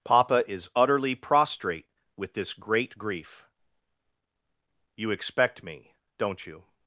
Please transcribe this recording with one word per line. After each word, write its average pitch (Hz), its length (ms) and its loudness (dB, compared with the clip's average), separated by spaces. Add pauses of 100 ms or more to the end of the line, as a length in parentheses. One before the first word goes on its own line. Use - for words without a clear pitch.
"Papa 123 440 4
is 95 280 -10
utterly 131 400 4
prostrate 123 720 0 (300)
with 95 160 -8
this 98 200 -6
great 110 460 -2
grief." 101 500 -10 (1500)
"You 110 140 -6
expect - 520 -2
me, 80 300 -18 (240)
don't 101 280 -6
you?" 78 220 -20 (200)